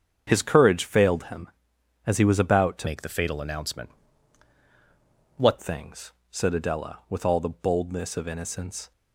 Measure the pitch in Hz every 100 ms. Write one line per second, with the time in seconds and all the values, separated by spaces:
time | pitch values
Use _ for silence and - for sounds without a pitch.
0 | _ _ - 110 - 156 120 90 - 110
1 | 98 85 - 87 85 _ _ _ _ _
2 | - 107 104 101 90 98 92 - 82 73
3 | - - 85 76 73 76 73 - 58 _
4 | _ _ _ _ _ _ _ _ _ _
5 | _ _ _ - 123 - - 78 78 -
6 | - _ _ - 92 85 85 78 80 -
7 | _ 92 90 87 82 80 95 87 87 90
8 | 87 - 82 82 85 - 90 - - _
9 | _